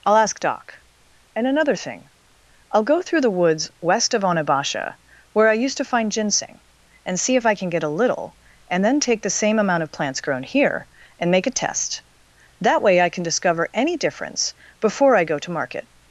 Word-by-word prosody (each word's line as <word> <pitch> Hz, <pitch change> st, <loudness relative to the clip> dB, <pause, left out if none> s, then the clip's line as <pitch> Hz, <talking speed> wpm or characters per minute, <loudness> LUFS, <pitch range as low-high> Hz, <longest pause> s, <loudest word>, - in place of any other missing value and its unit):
I'll 205 Hz, -, +4 dB
ask 220 Hz, -3 st, +3 dB
Doc. -, -, -4 dB, 0.6 s
And 220 Hz, +2 st, -1 dB
another 275 Hz, +1 st, +2 dB
thing -, -, -11 dB, 0.6 s
I'll 210 Hz, +1 st, +3 dB
go 305 Hz, +9 st, +2 dB
through 335 Hz, -3 st, 0 dB
the 230 Hz, -8 st, +1 dB
woods 160 Hz, -2 st, +2 dB
west 185 Hz, +8 st, +2 dB
of 225 Hz, -, -1 dB
Onabasha 160 Hz, -6 st, 0 dB, 0.4 s
where 215 Hz, +1 st, +5 dB
I 220 Hz, +1 st, +3 dB
used 270 Hz, +1 st, -2 dB
to 280 Hz, -, -3 dB
find 230 Hz, -4 st, -1 dB
ginseng, 210 Hz, -1 st, 0 dB, 0.5 s
and 185 Hz, -1 st, -3 dB
see 255 Hz, +8 st, +2 dB
if 250 Hz, -2 st, +1 dB
I 220 Hz, -, +5 dB
can 190 Hz, -2 st, -6 dB
get 170 Hz, -1 st, -2 dB
a 150 Hz, -1 st, -3 dB
little 250 Hz, +3 st, -1 dB, 0.3 s
and 180 Hz, +2 st, 0 dB
then 245 Hz, +8 st, +3 dB
take 235 Hz, -6 st, +1 dB
the 200 Hz, -, -3 dB
same 215 Hz, +3 st, +2 dB
amount 180 Hz, -5 st, +1 dB
of 155 Hz, -, -10 dB
plants 140 Hz, -4 st, -4 dB
grown 135 Hz, -3 st, -4 dB
here, 280 Hz, -, 0 dB, 0.3 s
and 170 Hz, -, -1 dB
make 185 Hz, +1 st, +3 dB
a 265 Hz, -, -1 dB
test. -, -, -2 dB, 0.6 s
That 320 Hz, -, +3 dB
way 190 Hz, -5 st, +5 dB
I 175 Hz, 0 st, +4 dB
can 180 Hz, +1 st, -7 dB
discover 165 Hz, +1 st, 0 dB
any 285 Hz, +11 st, +1 dB
difference 320 Hz, -, -3 dB, 0.2 s
before 255 Hz, +5 st, +4 dB
I -, -, +5 dB
go 160 Hz, -2 st, -2 dB
to 160 Hz, +5 st, -9 dB
market. 155 Hz, -2 st, -6 dB
205 Hz, 200 wpm, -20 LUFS, 170-245 Hz, 0.6 s, where